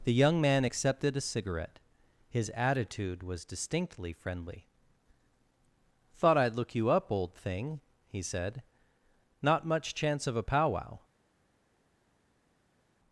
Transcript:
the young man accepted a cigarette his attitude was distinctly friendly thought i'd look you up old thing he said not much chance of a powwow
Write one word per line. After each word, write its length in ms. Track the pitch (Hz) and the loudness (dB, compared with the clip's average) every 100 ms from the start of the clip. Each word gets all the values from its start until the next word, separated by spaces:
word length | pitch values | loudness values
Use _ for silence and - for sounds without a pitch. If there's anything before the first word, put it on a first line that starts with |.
the 100 | - | 2
young 280 | 120 143 165 | 4 6 6
man 240 | 147 139 | 4 4
accepted 540 | 123 - 135 131 143 135 | 2 0 0 2 0 0
a 40 | |
cigarette 600 | - 120 98 82 78 - _ _ _ _ _ | -4 -4 -2 -4 -6 -12 _ _ _ _ _
his 220 | 120 104 | -4 -2
attitude 640 | 113 123 139 107 - 98 90 | 0 0 0 -2 -4 -4 -4
was 220 | 92 90 | -6 -8
distinctly 680 | - 92 - 160 175 - 87 | -8 -10 -4 -2 -4 -6 -10
friendly 520 | 82 95 87 85 85 _ _ _ _ _ _ _ _ _ _ _ _ _ _ _ | -8 -8 -6 -8 -14 _ _ _ _ _ _ _ _ _ _ _ _ _ _ _
thought 220 | - 170 151 | 2 6 6
i'd 180 | 123 | 4
look 180 | 117 113 | 2 -2
you 160 | 120 110 | 0 4
up 220 | 180 - | 2 2
old 240 | 101 90 | -2 -2
thing 460 | - 101 92 135 156 _ _ _ | -6 -6 -6 -6 -10 _ _ _
he 160 | 101 | -8
said 400 | 90 92 90 127 - _ _ _ _ _ _ _ | -6 -4 -4 -6 -18 _ _ _ _ _ _ _
not 240 | 139 160 160 | 2 2 2
much 280 | 160 - | -2 -2
chance 300 | - 151 147 | -4 -2 0
of 120 | - 113 | -2 -2
a 60 | |
powwow 560 | 101 139 156 87 - - _ _ _ _ _ _ _ _ _ _ _ _ _ _ _ _ _ _ _ _ _ | 0 0 2 -2 -6 -14 _ _ _ _ _ _ _ _ _ _ _ _ _ _ _ _ _ _ _ _ _